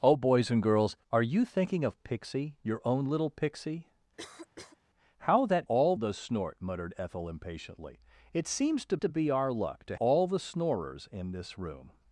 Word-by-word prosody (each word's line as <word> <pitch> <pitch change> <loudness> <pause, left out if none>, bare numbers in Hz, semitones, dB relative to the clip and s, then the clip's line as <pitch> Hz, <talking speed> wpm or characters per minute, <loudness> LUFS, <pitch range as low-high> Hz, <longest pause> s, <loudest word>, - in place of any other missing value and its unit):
Oh, 150 - +9
boys 125 -2 +4
and 115 -3 +3
girls, 105 -1 +4
are 115 - +5
you 195 - +3
thinking 185 - 0
of 115 -8 -3
Pixie 135 +4 -6
your 110 +1 -3
own 130 +3 +1
little 155 +3 0
Pixie? 155 +2 -5 1.3
"How 270 - +5
that 175 - +2
all 130 +10 +4
does 105 -4 -2
snort!" 105 -6 -4
muttered 90 -1 -7
Ethel 90 -1 -7
impatiently. 80 0 -12 0.3
"It 165 -1 -2
seems 280 -2 +1
to 190 - -1
to 200 - 0
be 155 -3 0
our 135 -1 +2
luck 110 -4 -4
to - - -7
all 185 - +4
the 190 +1 -1
snorers 160 - -3
in 90 -2 -8
this 90 +1 -10
room." 70 -8 -11
125 Hz, 175 wpm, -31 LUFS, -, 1.3 s, Oh